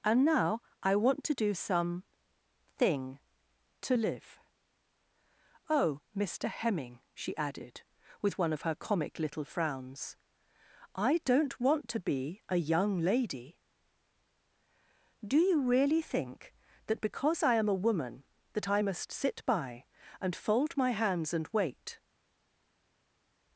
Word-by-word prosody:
And 230 +6 +5
now 300 -7 +3 0.2
I 195 +1 +3
want 260 +7 +3
to 300 - +1
do 210 -4 +1
some 175 -1 -1 0.6
thing, 135 - 0 0.6
to 255 - +2
live. 225 -3 -2 1.3
Oh, 220 - +2
Mister 200 -3 -2
Hemming," 145 - -3
she - - -5
added, 145 -5 -6 0.4
with 205 -1 0
one 165 -4 +2
of 150 - -7
her 165 -1 0
comic 170 -1 -2
little 155 -1 -3
frowns," 135 -5 -4 0.8
I 265 - +3
don't 275 +1 +3
want 290 +5 +2
to 225 - -2
be 150 +5 -3
a' 180 - +1 0.2
young 190 +2 +2
lady'! 170 - -1 1.7
Do 285 - +4
you 345 -2 +5
really 275 +5 +4
think 320 - -5 0.3
that 220 - -1
because 295 +9 0
I 240 - +5
am 215 -1 +2
a 190 -2 +1
woman 155 - -1 0.3
that 210 -1 -2
I 205 +1 +4
must 195 -4 -2
sit 275 - -2
by 135 - -1 0.4
and 185 -2 -2
fold 260 +10 +1
my 255 -2 +3
hands 185 -8 0
and 160 -1 -1
wait 195 - -2
205 Hz, 130 wpm, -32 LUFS, 160-250 Hz, 1.7 s, And